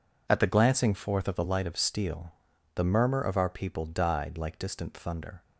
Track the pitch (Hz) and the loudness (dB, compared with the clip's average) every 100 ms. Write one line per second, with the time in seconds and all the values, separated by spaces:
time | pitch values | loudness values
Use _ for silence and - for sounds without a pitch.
0 | _ _ - 107 98 107 120 135 113 98 | _ _ 0 2 4 6 4 4 2 0
1 | - 98 98 90 87 95 90 82 - - | 0 0 0 -2 0 0 -2 -4 -4 -2
2 | 92 78 85 _ _ _ _ - 90 104 | -4 -4 -10 _ _ _ _ 0 2 4
3 | 123 135 - 95 92 - 95 82 80 80 | 2 0 0 0 -2 -2 -6 -4 -4 0
4 | 85 78 76 80 80 - 95 - 82 - | 0 0 -2 -6 -6 -6 -8 -6 -8 -6
5 | 87 85 - 82 _ | -6 -6 -8 -14 _